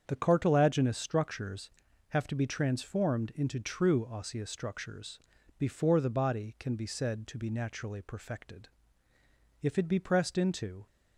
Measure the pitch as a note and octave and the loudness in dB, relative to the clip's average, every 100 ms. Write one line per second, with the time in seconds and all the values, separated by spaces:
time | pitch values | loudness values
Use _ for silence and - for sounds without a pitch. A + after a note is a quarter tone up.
0 | - C#3 - E3+ F3+ D3 D3 C#3+ B2+ A2+ | -6 -2 4 6 6 8 6 6 2 2
1 | - D#3+ D3+ - G2+ G2 - _ _ _ | -2 0 0 -6 -8 -8 -14 _ _ _
2 | _ D3+ - C#3+ C3+ - C#3+ B2+ - G3 | _ -4 -2 -2 0 2 0 0 -2 0
3 | F#3 A#2+ A2+ - C#3 B2+ - - F3+ C#3 | 2 2 -2 -2 -2 -2 -6 0 4 4
4 | A#2 A2 - A#2 G2+ - A2+ - - G2+ | 0 -8 -8 -8 -8 -8 -8 -8 -12 -12
5 | G#2 - _ _ - _ C3+ - D#3 E3 | -14 -18 _ _ -20 _ -4 0 2 4
6 | C3 A#2 C3+ A#2 G#2+ - C3 A2+ A2 - | 2 0 0 -2 -8 -8 -6 -4 -6 -4
7 | B2 A2 A2 A2+ A2 A2+ A2+ - G#2+ G2+ | -4 -4 -8 -6 -4 -4 -4 -8 -8 -10
8 | - G#2 - A#2 - F2+ G#2+ _ _ _ | -10 -14 -10 -12 -12 -20 -20 _ _ _
9 | _ _ _ _ _ _ D3 G3 E3 F#3 | _ _ _ _ _ _ -2 0 2 0
10 | - F#3 F3 - F#3 - G2+ F#2 G#2 _ | 4 2 2 0 0 0 -6 -8 -16 _
11 | _ | _